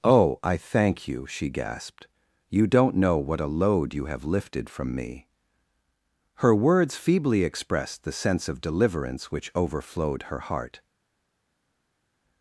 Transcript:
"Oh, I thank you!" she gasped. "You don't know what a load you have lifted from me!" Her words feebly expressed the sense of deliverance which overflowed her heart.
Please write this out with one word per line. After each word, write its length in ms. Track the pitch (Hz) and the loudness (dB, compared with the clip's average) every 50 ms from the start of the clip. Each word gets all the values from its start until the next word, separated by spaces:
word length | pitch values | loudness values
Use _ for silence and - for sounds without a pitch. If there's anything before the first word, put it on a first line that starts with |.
| - | 6
"Oh, 360 | 117 131 120 95 73 62 - - | 8 8 8 6 6 2 -2 -2
I 140 | 87 90 | -2 -2
thank 500 | 80 - - - 113 104 101 87 - - | -2 -4 -2 2 2 4 4 2 -2 -6
you!" 200 | - 65 62 67 | -8 -8 -8 -8
she 220 | - - - - 69 | -12 -8 -6 -6 -4
gasped. 580 | 60 64 60 52 57 - - - _ _ - _ _ _ _ _ _ _ _ _ | -4 -6 -8 -8 -8 -10 -12 -16 _ _ -20 _ _ _ _ _ _ _ _ _
"You 160 | - 98 110 | 2 2 4
don't 300 | 92 123 123 131 117 95 | 4 4 4 4 4 2
know 220 | 95 95 92 85 | 2 2 4 2
what 220 | 76 69 71 80 - | 2 0 -2 -2 -2
a 60 | 78 | -2
load 480 | 71 76 82 92 104 104 90 73 64 69 | -4 0 0 2 2 2 2 0 -2 -4
you 120 | 73 67 | -6 -6
have 200 | 78 73 64 65 | -6 -8 -8 -4
lifted 440 | 78 87 101 - - - 65 58 - | -2 -2 -2 -4 -4 -8 -8 -8 -8
from 260 | - - 67 64 62 | -8 -8 -6 -6 -6
me!" 320 | 64 60 60 62 65 _ _ _ _ _ _ _ _ _ _ _ _ _ _ _ _ _ _ _ _ _ _ _ | -6 -8 -8 -12 -14 _ _ _ _ _ _ _ _ _ _ _ _ _ _ _ _ _ _ _ _ _ _ _
Her 200 | - - 123 110 | 2 4 4 4
words 400 | 101 113 156 180 185 175 135 - | 4 4 4 4 4 2 0 -4
feebly 500 | - - - 175 190 143 139 113 101 90 | -4 0 2 2 2 2 2 2 2 2
expressed 600 | 78 - - - _ 90 76 65 - - - _ | 0 -2 -8 -6 _ -2 -2 -2 -4 -12 -10 _
the 80 | - | -10
sense 360 | 80 - - 107 92 85 - - | -10 -2 0 0 0 0 -2 -4
of 140 | 73 65 | -8 -6
deliverance 680 | - 82 78 87 117 113 85 78 67 62 65 64 - - | -6 -4 2 2 2 2 2 -2 -4 -4 -6 -8 -8 -8
which 220 | - 73 - - _ | -8 -8 -8 -4 _
overflowed 680 | 87 90 80 78 73 - - - 87 78 76 69 - - | -2 -2 0 -2 -6 -8 -6 -4 -2 -2 -2 -2 -4 -8
her 160 | - 73 65 | -8 -10 -10
heart. 400 | - - 92 69 60 62 - - _ _ _ _ _ _ _ _ _ _ _ _ _ _ _ _ _ _ _ _ _ _ _ _ _ _ _ _ _ _ _ _ | -6 -6 -6 -6 -6 -10 -16 -20 _ _ _ _ _ _ _ _ _ _ _ _ _ _ _ _ _ _ _ _ _ _ _ _ _ _ _ _ _ _ _ _